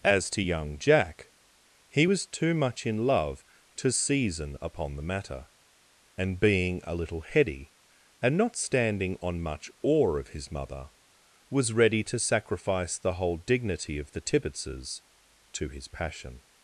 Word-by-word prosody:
As 95 -3 +5
to 105 - 0
young 80 -6 -2
Jack, 140 - +4 0.6
he 145 +3 +5
was 190 0 +3
too 165 +1 0
much 130 -8 -1
in 110 +1 -1
love 75 - +1 0.3
to 130 - +2
season 100 - +1
upon 70 0 -7
the 75 - -9
matter; 85 -7 -6 0.7
and 95 -1 -3
being 90 -4 +4
a 85 - -6
little 85 -1 -5
heady, 80 - +1 0.5
and 125 +7 +4
not 235 +2 +2
standing 100 -7 +1
on 85 -1 -4
much 75 -2 -7
awe - - +4
of 70 0 -6
his 75 -3 -11
mother, 70 -2 -9 0.6
was 130 -4 +2
ready 110 -1 +5
to 120 - -3
sacrifice 95 -4 0
the 95 0 -1
whole 90 -2 -1
dignity 90 -6 -1
of 75 - -10
the - - -7
Tibbetses 65 -1 -3 0.5
to - - -4
his 70 0 -13
passion. 65 -2 -9
90 Hz, 150 wpm, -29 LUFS, 75-115 Hz, 0.7 s, As